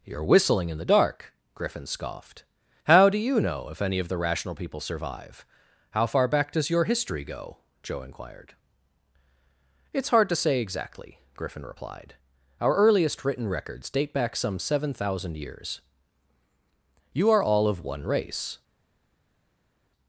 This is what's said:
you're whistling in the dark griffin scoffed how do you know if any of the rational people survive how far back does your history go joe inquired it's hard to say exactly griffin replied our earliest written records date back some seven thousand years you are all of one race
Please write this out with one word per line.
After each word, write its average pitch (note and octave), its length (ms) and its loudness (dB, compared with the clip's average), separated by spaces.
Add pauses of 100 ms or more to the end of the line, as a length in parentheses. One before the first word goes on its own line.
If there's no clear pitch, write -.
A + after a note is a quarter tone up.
you're C#2+ 200 -8
whistling G2 460 4
in D#2 100 -6
the E2+ 60 -6
dark F#3 480 2 (200)
griffin D#2 320 -8
scoffed - 580 -10 (420)
how F#3 240 8
do G3+ 100 0
you A#3+ 200 0
know D2 300 -2
if E2 140 -4
any F#2+ 160 0
of F2 100 -2
the F2+ 80 -2
rational E2+ 380 -2
people E2 240 -8
survive D2+ 680 -8 (460)
how A2 160 2
far B2+ 200 2
back C#3+ 240 0
does D#3 200 -2
your E3+ 140 2
history G2+ 380 -4
go G1+ 360 -12 (240)
joe E2 180 -6
inquired A#1+ 540 -14 (1400)
it's C4+ 160 -2
hard A3+ 200 6
to F3 60 2
say C#3+ 240 2
exactly F#2 600 -8 (160)
griffin D2+ 300 -8
replied G1+ 500 -12 (440)
our C3 160 2
earliest G3+ 480 4
written B2 240 -2
records D2 440 -6
date C#3+ 200 -2
back C#3 240 -2
some G2+ 220 -2
seven C#3+ 340 -2
thousand F#2+ 460 -4
years - 440 -10 (1300)
you F#3+ 160 2
are G#3+ 140 6
all G#2+ 240 4
of F#2+ 140 0
one C#2 220 -6
race - 540 -4 (1500)